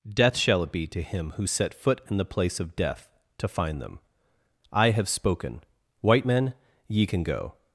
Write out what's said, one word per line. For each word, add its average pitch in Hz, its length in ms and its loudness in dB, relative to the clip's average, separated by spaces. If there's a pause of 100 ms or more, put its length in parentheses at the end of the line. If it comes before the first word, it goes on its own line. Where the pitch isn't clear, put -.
Death 120 280 2
shall 92 280 2
it 78 80 -4
be 82 160 -2
to 87 140 -6
him 80 300 -6
who 98 160 -4
set - 280 -2
foot - 360 0
in 101 80 0
the 98 60 0
place - 360 -2
of 82 160 -6
Death 71 340 -4 (280)
to 101 100 -4
find 78 320 -4
them. 50 200 -12 (720)
I 110 200 4
have 104 160 0
spoken. - 540 -2 (380)
White 120 280 4
men, 123 280 0 (340)
ye 107 200 2
can 90 180 -2
go." 60 320 -4 (180)